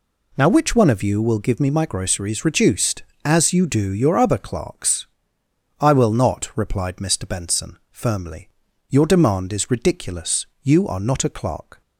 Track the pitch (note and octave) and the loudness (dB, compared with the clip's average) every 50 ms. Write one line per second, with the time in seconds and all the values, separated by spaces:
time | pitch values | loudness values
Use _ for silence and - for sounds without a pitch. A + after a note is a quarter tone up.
0 | _ _ _ _ _ _ _ - C3+ D#3+ A3+ D#4+ D#4 - - A#3 G#3+ D#3 A2+ F#2+ | _ _ _ _ _ _ _ 2 2 4 4 4 2 2 2 4 4 4 4 2
1 | - G2+ G2+ G#2 A2+ A#2 A2+ G#2+ G2+ C3 A#2 - C#3+ C3+ C#3+ D#3+ D#3+ - - F#2 | 0 -2 0 0 0 0 -2 0 0 -2 -2 0 0 0 0 0 -2 -2 -4 -6
2 | F#2 F#2 - - G2+ G2+ A2 - - E3 D3+ - A#3 E3+ G2+ - - - - - | -2 -2 -4 -4 -4 -6 -6 -4 -4 -2 0 2 2 2 2 0 -2 -4 -4 -8
3 | - _ _ _ _ C#3+ D#3 E3+ - - - F3+ F#3 D3 - A2 G2+ F#2+ G2 G#2 | -12 _ _ _ _ 0 2 2 2 2 2 0 0 2 0 -2 -2 -2 -2 0
4 | B2 D3 F#3 G#3+ B3+ G#3 C#3 - - - - D#2+ - - - _ - - - - | 0 0 2 2 2 2 2 -2 -4 -10 -10 -10 -10 -12 -14 _ -4 -4 -4 -4
5 | - _ _ _ _ _ _ _ _ _ _ _ _ _ _ _ C#3+ D3+ D3+ C3 | -6 _ _ _ _ _ _ _ _ _ _ _ _ _ _ _ 2 4 4 4
6 | B2 G#2+ G#2+ A#2+ C3 A2+ F2+ - - - - - G#2 - - G2+ F#2 F#2 F2+ - | 4 2 2 2 2 0 0 -4 -12 -10 -6 -6 -4 -4 -4 -4 -4 -6 -8 -8
7 | G2 F#2 - - - - G2+ F2+ E2+ E2 - - E2+ E2+ E2+ _ _ _ _ - | -6 -6 -6 -6 -4 -8 -8 -10 -6 -6 -6 -6 -6 -10 -18 _ _ _ _ -4
8 | - B2 G#2+ F#2+ F2+ E2 D#2+ D#2+ - _ _ _ _ _ _ _ _ _ C3+ C3+ | -4 -2 -2 -2 -6 -10 -14 -16 -18 _ _ _ _ _ _ _ _ _ 2 2
9 | D#3 D#3 F#3+ F3+ D#3+ A2+ G2 F#2+ F#2 F2+ G#2+ G2+ - - B2 A#2 _ F#3 - _ | 4 4 4 4 4 4 2 0 -4 -6 -6 -6 -2 -2 -4 0 _ -2 -2 _
10 | - - F2+ E2+ - - - - - _ _ _ _ C3+ D3 F3 G3+ - - F#2+ | -10 -12 -12 -10 -8 -6 -6 -6 -6 _ _ _ _ 2 2 2 2 0 -6 -4
11 | G2 A#2+ C3+ - - D3+ _ - - F#2 D2+ - - _ - _ _ _ _ | -2 -4 -2 -2 -2 -6 _ -6 -8 -8 -8 -8 -12 _ -20 _ _ _ _